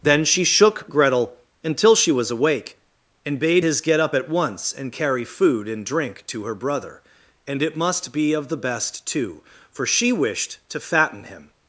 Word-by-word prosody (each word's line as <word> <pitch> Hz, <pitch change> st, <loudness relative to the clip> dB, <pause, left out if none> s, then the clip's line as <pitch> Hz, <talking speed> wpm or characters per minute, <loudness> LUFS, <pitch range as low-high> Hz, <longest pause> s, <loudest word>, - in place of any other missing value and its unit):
Then 145 Hz, +1 st, +4 dB
she 180 Hz, +4 st, +5 dB
shook 205 Hz, +5 st, +5 dB
Gretel 130 Hz, -4 st, +2 dB, 0.3 s
until 185 Hz, +8 st, +5 dB
she 225 Hz, -, +5 dB
was 120 Hz, -2 st, -1 dB
awake, 145 Hz, +5 st, -1 dB, 0.5 s
and 145 Hz, -2 st, -4 dB
bade 165 Hz, +3 st, +3 dB
his 160 Hz, -4 st, +1 dB
get 160 Hz, -1 st, +2 dB
up 155 Hz, -1 st, +1 dB
at 130 Hz, -, -1 dB
once 165 Hz, -1 st, -2 dB
and 135 Hz, -2 st, -10 dB
carry 130 Hz, -3 st, -2 dB
food 110 Hz, -2 st, 0 dB
and 110 Hz, -1 st, -8 dB
drink 145 Hz, +2 st, -4 dB
to 110 Hz, -4 st, -8 dB
her 115 Hz, -, -6 dB
brother, 140 Hz, +7 st, -6 dB, 0.5 s
and 140 Hz, 0 st, -5 dB
it 155 Hz, 0 st, -2 dB
must 180 Hz, +2 st, -2 dB
be 150 Hz, +1 st, 0 dB
of 150 Hz, -2 st, -3 dB
the 160 Hz, -, -4 dB
best -, -, -4 dB
too, -, -, -4 dB, 0.3 s
for -, -, -5 dB
she 240 Hz, +1 st, +3 dB
wished 435 Hz, -, -2 dB
to -, -, -7 dB
fatten -, -, 0 dB
him. -, -, -20 dB
150 Hz, 190 wpm, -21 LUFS, 130-165 Hz, 0.5 s, she